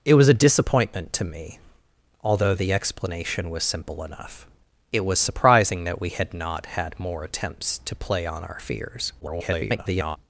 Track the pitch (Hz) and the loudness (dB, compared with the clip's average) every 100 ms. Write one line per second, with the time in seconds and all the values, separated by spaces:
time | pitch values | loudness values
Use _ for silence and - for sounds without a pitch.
0 | - 147 139 120 143 - - 131 110 95 | 8 8 10 8 6 6 4 2 2 -4
1 | 85 - 95 76 80 - - _ _ _ | -6 -6 -6 -6 -14 -16 -20 _ _ _
2 | _ _ 110 104 101 95 92 98 - - | _ _ -2 2 2 2 0 0 -2 -6
3 | 92 85 85 - 85 82 - 82 78 80 | -6 -6 -6 -4 -4 -4 -4 -4 -8 -10
4 | 80 - - - - _ _ _ _ 113 | -10 -12 -16 -18 -20 _ _ _ _ -2
5 | 95 92 - - 127 120 98 90 85 90 | 0 0 0 4 6 8 6 0 -4 -4
6 | 87 - 95 87 82 82 - - 82 - | -6 -4 -6 -4 -6 -6 -6 -6 -6 -6
7 | 90 82 82 - 87 - - - - - | -8 -6 -8 -8 -8 -8 -8 -8 -10 -10
8 | - 95 82 80 87 87 - 62 - 120 | -4 -4 -2 -8 -10 -12 -8 -8 -8 -8
9 | - - 73 85 - 82 101 120 - 92 | -10 -10 -8 -6 -4 -4 -2 -4 -2 -2
10 | 78 78 | -2 -6